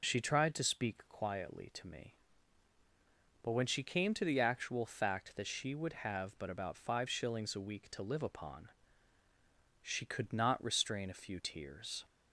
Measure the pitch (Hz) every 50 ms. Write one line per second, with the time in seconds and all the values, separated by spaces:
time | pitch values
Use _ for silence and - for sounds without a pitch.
0 | - - - 123 - - 151 143 151 160 151 - 131 - - - 123 117 - -
1 | - _ - - 107 104 101 98 90 - - - - - _ - - 92 80 71
2 | - - - _ - _ - - _ _ _ - _ _ _ _ - _ _ _
3 | _ _ _ _ _ _ _ - - 120 113 123 127 127 - - 135 - - 180
4 | 185 208 220 - 214 170 143 131 120 117 123 - - - 127 120 113 - - -
5 | 120 101 95 98 - - - - 101 - - - - 131 139 151 160 165 165 -
6 | - 110 101 95 95 98 - - 101 92 92 92 95 87 76 - - - 117 120
7 | 127 127 - - - 120 117 113 107 104 - 104 98 101 104 98 - - - -
8 | 98 101 135 156 143 104 - - - 73 67 78 - - - _ - _ - _
9 | _ - _ _ _ _ _ _ _ _ _ _ _ _ _ _ - - - -
10 | 123 - - - 113 - - 113 113 123 131 - - 113 - - - - 110 101
11 | 98 95 90 - - - 95 87 - - - 82 73 69 69 - - - - -
12 | - - _ _ _ _